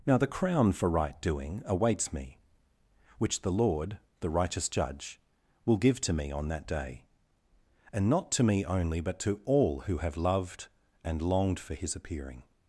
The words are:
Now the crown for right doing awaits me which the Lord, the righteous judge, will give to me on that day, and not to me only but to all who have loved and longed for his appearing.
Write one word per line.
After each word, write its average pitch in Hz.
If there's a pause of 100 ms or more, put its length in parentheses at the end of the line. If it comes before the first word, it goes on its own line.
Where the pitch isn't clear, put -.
Now 135
the 135
crown 165
for 92
right 80
doing 78
awaits 104
me 67 (840)
which -
the 95
Lord, 95 (220)
the 85
righteous 87
judge, 69 (420)
will 117
give 123
to -
me 73
on 73
that 78
day, 65 (880)
and 98
not 165
to -
me 101
only 85
but 87
to 101
all 117
who 87
have 80
loved 90 (360)
and 80
longed 92
for -
his -
appearing. 67 (240)